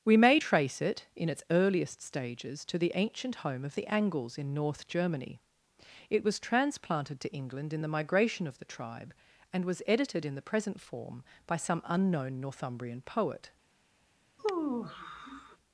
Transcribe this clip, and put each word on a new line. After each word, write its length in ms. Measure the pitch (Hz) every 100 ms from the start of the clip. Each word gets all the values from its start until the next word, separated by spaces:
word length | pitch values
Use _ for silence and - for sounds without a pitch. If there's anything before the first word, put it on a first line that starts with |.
We 140 | - 220
may 220 | 233
trace 480 | 302 - 175 139 -
it, 240 | 147 - - -
in 140 | 165
its 120 | 143 -
earliest 520 | 170 196 180 147 -
stages, 640 | - 143 123 120 127 143 -
to 100 | 175
the 160 | 170
ancient 420 | - 220 - 254 -
home 280 | 151 127
of 100 | 143
the 120 | 214 208
Angles 500 | 214 208 156 120 -
in 160 | 143
North 340 | 143 147 143 -
Germany. 540 | 170 175 147 123 - _ _ _ _ - - -
It 120 | 214
was 160 | 214 202
transplanted 800 | - 240 285 - - 156 139 135
to 120 | -
England 400 | 143 131 131 151
in 100 | 156
the 60 | 156
migration 580 | 156 147 185 226 -
of 140 | 165 -
the 60 |
tribe, 480 | - - 117 117 139 - _ _ _
and 100 | 185
was 180 | 180 180 -
edited 380 | 226 277 175
in 100 | 151
the 60 | 139
present 400 | - 214 202 -
form 420 | - 120 117 120 - - -
by 80 |
some 260 | 165 - 165
unknown 560 | - 175 190 165 131 131
Northumbrian 600 | 139 - 135 120 120 120
poet. 480 | - - 170 - - _ _ _ _ _ _ _ _ _ 427 359 302 240 185 - - - 269 269 - - _